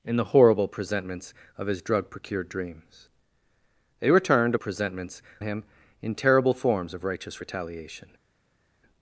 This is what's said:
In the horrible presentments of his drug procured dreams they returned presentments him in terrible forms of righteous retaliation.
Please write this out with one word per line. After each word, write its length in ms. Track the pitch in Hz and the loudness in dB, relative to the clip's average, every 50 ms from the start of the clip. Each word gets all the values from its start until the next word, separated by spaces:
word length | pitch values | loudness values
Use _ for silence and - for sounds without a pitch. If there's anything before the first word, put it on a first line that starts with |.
| _ | _
In 120 | - 117 | -2 -2
the 100 | 120 113 | -2 -2
horrible 420 | - - 139 123 113 107 101 101 | 4 8 8 10 10 8 4 0
presentments 640 | 95 - - 98 90 104 98 92 92 90 87 - - - - - _ _ | -4 -4 -8 -4 -4 -4 -4 -4 -6 -10 -10 -12 -16 -20 -20 -20 _ _
of 100 | - 101 | -8 -4
his 140 | 101 101 87 | -4 -4 -4
drug 280 | - - 110 101 95 - | -2 0 0 0 -2 -4
procured 400 | - 101 - - 104 95 87 87 | -16 -18 -10 -6 -6 -6 -6 -6
dreams 600 | - 95 90 87 82 80 _ _ _ - - _ _ _ _ _ _ _ _ _ _ _ _ _ _ _ _ _ _ _ | -6 -8 -8 -8 -10 -16 _ _ _ -20 -20 _ _ _ _ _ _ _ _ _ _ _ _ _ _ _ _ _ _ _
they 120 | 113 123 | 2 2
returned 440 | 160 185 185 - 143 120 117 120 117 | 2 2 4 4 2 4 4 2 0
presentments 680 | 117 - 110 92 101 104 95 92 92 90 87 - - _ - - _ | -2 -4 -6 -6 -4 -4 -4 -4 -8 -10 -12 -14 -18 _ -20 -16 _
him 220 | 104 107 104 104 - _ _ _ _ _ _ _ | -8 -6 -6 -8 -10 _ _ _ _ _ _ _
in 120 | - 110 107 | -8 -8 -6
terrible 400 | - - 135 131 135 123 131 123 | 0 4 4 4 6 4 2 0
forms 400 | - - 127 110 95 87 82 - | 2 0 0 0 0 -2 -6 -10
of 100 | 87 87 | -6 -4
righteous 380 | 95 92 87 - - - - | -6 -6 -6 -8 -14 -12 -12
retaliation. 680 | 90 - - 95 87 82 85 82 80 78 - - - - _ _ _ _ _ _ _ _ _ _ _ _ _ _ _ _ _ _ | -12 -10 -8 -8 -8 -8 -10 -12 -12 -14 -16 -18 -20 -20 _ _ _ _ _ _ _ _ _ _ _ _ _ _ _ _ _ _